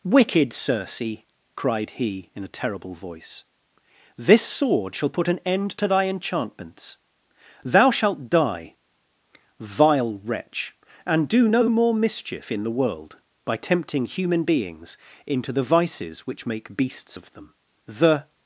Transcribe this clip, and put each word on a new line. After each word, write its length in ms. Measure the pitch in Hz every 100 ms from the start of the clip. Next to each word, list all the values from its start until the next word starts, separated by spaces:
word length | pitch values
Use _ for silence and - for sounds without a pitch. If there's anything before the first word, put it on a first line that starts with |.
"Wicked 480 | 180 262 226 165 135
Circe," 680 | - - 113 92 - 113 107 _ _ _
cried 360 | - 131 110 107
he, 400 | - 117 95 92
in 100 | -
a 120 | 95
terrible 400 | - 127 98 92
voice, 480 | 85 92 82 - - _ _ _ _ _ _ _
"this 260 | - 123 220
sword 540 | - - 269 143 95
shall 160 | - 143
put 160 | 156 170
an 120 | 175
end 240 | 185 190 202 -
to 100 | 202
thy 200 | 190 190
enchantments. 880 | 190 - 175 110 - 82 - - - _ _ _ _ - -
Thou 280 | 127 175 254
shalt 360 | - 214 180 120
die, 460 | 170 131 87 82 _ _ _ _ _ _ _ _ _
vile 580 | 107 101 151 147 117 104
wretch, 520 | 104 110 - - - _ _ -
and 240 | - 160 143
do 180 | 240
no 240 | 226 226 240
more 240 | 226 233
mischief 560 | 220 220 - - 80 -
in 140 | 107
the 80 | 107
world, 460 | 117 127 80 78 - _ _
by 120 | - 113
tempting 480 | - 180 156 143
human 400 | 120 - 180 170
beings 520 | 165 156 92 80 85 - - - -
into 240 | 131 123
the 120 | 127
vices 580 | 123 165 170 - 82 82
which 260 | - - 120
make 300 | 110 - 104
beasts 400 | 131 - -
of 180 | - -
them." 220 | - 98 _ _ _ -
The 400 | 110 160 147 - _